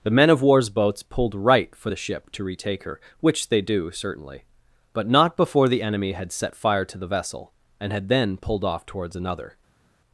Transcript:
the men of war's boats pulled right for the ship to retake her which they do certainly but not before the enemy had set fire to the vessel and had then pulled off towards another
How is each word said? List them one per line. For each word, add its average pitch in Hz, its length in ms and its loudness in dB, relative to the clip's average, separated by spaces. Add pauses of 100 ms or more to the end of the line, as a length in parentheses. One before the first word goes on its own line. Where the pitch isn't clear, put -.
the 107 80 0
men 143 200 6
of 143 100 6
war's 131 300 4
boats 104 320 0
pulled 117 320 -2
right 110 400 2
for - 160 -8
the 98 80 -6
ship - 360 -10
to 101 120 -8
retake 95 400 -6
her 71 160 -12 (200)
which - 300 0
they 107 120 4
do 92 300 -2
certainly 69 520 -12 (500)
but 110 160 -4
not 151 260 4
before 143 320 4
the 120 140 0
enemy 101 300 -2
had 90 200 -10
set - 240 -8
fire 101 300 0
to 95 140 -16
the 92 80 -10
vessel - 440 -6 (280)
and 101 120 -6
had 98 160 -6
then 107 300 0
pulled 104 260 -4
off 85 220 -4
towards 90 320 -10
another 90 400 -8 (580)